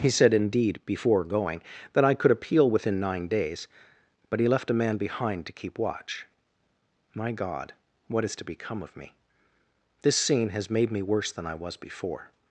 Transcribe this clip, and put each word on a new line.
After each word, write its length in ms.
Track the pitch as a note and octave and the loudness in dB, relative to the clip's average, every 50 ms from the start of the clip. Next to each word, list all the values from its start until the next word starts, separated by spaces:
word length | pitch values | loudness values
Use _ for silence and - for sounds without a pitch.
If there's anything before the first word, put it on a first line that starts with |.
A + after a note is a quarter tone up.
He 80 | - C3+ | 2 0
said, 240 | A#2 - C3 A#2 A2 | 4 6 6 6 6
indeed, 460 | G#2+ G#2 G2+ G#2 B2 A#2+ G#2 F2 - _ | 4 2 2 2 2 0 0 -2 -4 _
before 400 | - G2+ - - B2 G#2+ F#2+ E2+ | -6 -6 0 2 4 4 4 2
going, 380 | E2 G2 G#2+ G2+ E2+ E2 E2+ _ - - - - - _ | 0 -2 -2 -2 -2 -6 -8 _ -16 -20 -20 -20 0 _
that 120 | D3+ C#3 | 4 4
I 100 | C3+ C3+ | 4 4
could 160 | - - C#3 | 4 4 4
appeal 380 | A#2+ - - - E3+ D#3+ C#3+ B2+ | 4 4 0 0 4 4 4 6
within 300 | G#2+ G#2+ - A2 G2 F#2+ | 4 2 0 0 -2 -2
nine 280 | G2 F#2+ F#2 F2+ F2 | -2 -2 -4 -4 -4
days, 400 | F2 A2 G#2+ E2+ D2+ E2+ - - _ _ - - _ _ _ _ _ _ _ _ _ | -2 -2 -2 -2 -4 -6 -10 -12 _ _ -20 -20 _ _ _ _ _ _ _ _ _
but 80 | A2+ G#2+ | 0 0
he 80 | A#2 | 2
left 240 | A#2+ B2+ C3 - - | 2 2 0 0 0
a 80 | A#2+ A2+ | 0 0
man 180 | A#2 A2+ G#2+ | 0 0 -2
behind 480 | G2+ G2+ F#2+ - - B2 A2 G2 F2 D2+ | -2 -4 -6 -4 -4 -4 -4 -4 -6 -8
to 60 | - | -12
keep 260 | - - - F2+ _ | -14 -12 -12 -10 _
watch. 480 | - A2+ F#2+ D2+ - - - - - - _ _ _ _ _ _ _ _ _ _ _ _ _ _ _ _ _ _ | -4 -4 -4 -4 -8 -12 -12 -12 -12 -12 _ _ _ _ _ _ _ _ _ _ _ _ _ _ _ _ _ _
My 180 | A2 A2 A#2+ | -6 -6 -6
God! 420 | A2+ G#2+ G2+ F#2 D#2+ C2+ C2+ C#2 - _ _ _ _ _ _ | -4 -4 -4 -4 -4 -6 -8 -10 -16 _ _ _ _ _ _
what 180 | _ B2 A2+ A2 | _ 2 2 2
is 100 | G2+ - | 2 2
to 80 | - - | -6 -10
become 400 | E2+ E2 _ - - A2+ G#2 E2 | -10 -10 _ -10 -10 -8 -8 -10
of 140 | - _ | -10 _
me? 160 | - C#2+ - _ _ _ _ _ _ _ _ _ _ _ _ _ _ _ _ _ _ | -18 -18 -18 _ _ _ _ _ _ _ _ _ _ _ _ _ _ _ _ _ _
This 160 | - C#3+ C3+ | 2 2 2
scene 320 | - - - D3+ B2 A2+ G#2 | 2 0 2 2 2 0 -2
has 200 | F#2+ G#2+ G2 - | -2 -6 -4 0
made 220 | A2 A2+ A#2+ A#2 | 2 2 2 2
me 100 | A2+ G2+ | 0 -4
worse 300 | G2 F#2+ G#2+ G#2+ G2 - | -2 0 0 0 0 -4
than 140 | - - E2+ | -8 -8 -8
I 80 | E2 D#2+ | -8 -8
was 240 | D#2+ E2+ F2 E2+ | -8 -10 -10 -10
before. 540 | - - E2+ - - - F#2 D2+ - - - _ _ _ _ | -12 -14 -16 -10 -8 -6 -6 -6 -8 -12 -20 _ _ _ _